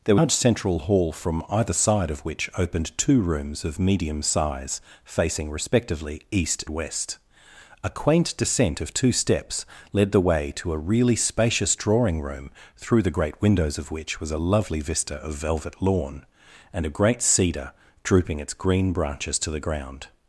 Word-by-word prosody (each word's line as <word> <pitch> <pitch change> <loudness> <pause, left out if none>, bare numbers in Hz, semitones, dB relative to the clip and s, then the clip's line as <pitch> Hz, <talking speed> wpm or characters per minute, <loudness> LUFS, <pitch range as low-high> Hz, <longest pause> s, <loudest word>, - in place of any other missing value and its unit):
There - - +6
large - - +4
central - - +3
hall 90 -6 +1
from 80 0 -4
either - - 0
side 105 -6 +3
of 75 - -8
which - - -4
opened 85 -2 -3
two 135 -5 +5
rooms 75 -3 -4
of 85 +1 -6
medium 85 -6 0
size, 70 -3 -1 0.2
facing 75 -1 -2
respectively 75 0 -2
east - - 0
west; 80 -1 -4 0.6
a - - -4
quaint 160 +3 +2
descent - - +1
of - - -7
two - - +3
steps - - 0 0.3
led 100 0 +3
the 105 - +6
way 80 -6 +1
to 85 - -4
a 75 -1 -5
really 115 +6 +3
spacious 110 -1 +3
drawing 105 -6 +1
room, 70 -2 -9 0.2
through 120 -2 +2
the 95 -7 -2
great 75 -1 -2
windows 90 -8 +3
of 80 -4 -9
which 80 0 -6
was 80 - -7
a 80 +1 -3
lovely 90 -5 +1
vista 75 - -3
of 75 -1 -8
velvet 80 +1 -5
lawn, 75 -8 -1 0.5
and 85 - -4
a 75 - -6
great 115 +4 +3
cedar 90 - +4 0.3
drooping 90 -5 +2
its 75 - -6
green 95 0 +1
branches 75 -6 -2
to 80 - -2
the 75 -1 -6
ground. 70 -5 -7
80 Hz, 170 wpm, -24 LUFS, 75-95 Hz, 0.6 s, There